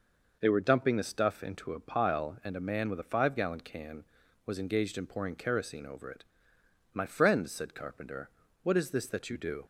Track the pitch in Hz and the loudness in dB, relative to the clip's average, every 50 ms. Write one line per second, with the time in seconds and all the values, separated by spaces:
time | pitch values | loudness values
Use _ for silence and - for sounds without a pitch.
0 | _ _ _ _ _ _ _ _ - 110 104 104 92 - 131 127 - 139 120 107 | _ _ _ _ _ _ _ _ 4 4 4 6 6 6 4 6 6 2 2 2
1 | 95 - - - 107 104 - - - 98 98 - - - 80 80 - - - 117 | 0 -2 0 2 2 2 2 0 -8 -8 -8 -8 -6 -6 -6 -6 -8 -2 0 2
2 | 117 95 80 76 76 76 90 117 - 101 90 90 90 98 104 107 110 107 95 85 | 2 4 2 2 0 -4 -6 -8 -8 -6 -6 -4 -2 -2 0 0 0 -2 -2 -4
3 | - - - 113 127 143 135 127 101 87 85 82 - - - 80 78 78 78 76 | -4 -2 2 2 2 2 2 0 -2 -2 -2 -6 -10 -12 -10 -10 -10 -10 -12 -12
4 | 76 _ _ _ _ _ _ _ _ - 101 92 95 90 107 110 107 98 - 98 | -14 _ _ _ _ _ _ _ _ -6 -4 -4 -2 0 2 2 2 0 -2 -6
5 | 92 - - 101 98 95 80 - - 123 123 113 - - - 76 71 71 69 65 | -8 -6 -4 -4 -4 -4 -6 -4 -2 0 0 0 -2 -4 -10 -12 -10 -10 -12 -10
6 | - 65 - - - _ _ _ _ _ _ _ _ _ _ _ _ _ _ 98 | -10 -12 -12 -14 -18 _ _ _ _ _ _ _ _ _ _ _ _ _ _ -4
7 | 98 - - - 156 202 202 120 85 - - - 78 69 _ - 73 69 - - | -4 -4 4 6 6 6 6 4 0 -4 -6 -8 -8 -8 _ -10 -10 -10 -10 -12
8 | 73 65 69 67 - - _ _ _ _ _ _ _ 170 185 180 156 135 - 127 | -12 -10 -10 -10 -10 -12 _ _ _ _ _ _ _ 2 2 2 2 2 -2 -2
9 | - - - 101 - - 120 - - 80 73 73 - | -2 -2 -6 -6 -4 -6 -8 -6 -4 -4 -4 -4 -6